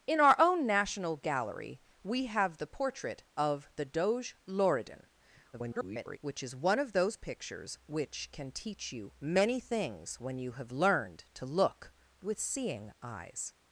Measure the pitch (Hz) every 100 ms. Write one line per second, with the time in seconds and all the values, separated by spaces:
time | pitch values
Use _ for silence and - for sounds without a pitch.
0 | - 311 285 - 339 359 254 202 196 208
1 | 175 151 156 135 110 90 110 127 _ _
2 | 180 254 254 214 190 156 151 - 269 254
3 | 127 101 _ - 151 143 - - 135 160
4 | 196 240 240 - - 190 190 135 - -
5 | - _ _ - _ 117 120 165 185 208
6 | - - 147 - 127 127 165 254 277 190
7 | 190 - 165 123 - 90 - - - 151
8 | 135 - - - 139 - 220 202 - 120
9 | 101 - 143 180 208 254 - 226 156 90
10 | 82 - 123 131 127 120 120 131 190 170
11 | 98 82 - - 131 165 180 - - _
12 | _ _ 190 220 - 277 240 113 104 -
13 | 120 104 - - - _ _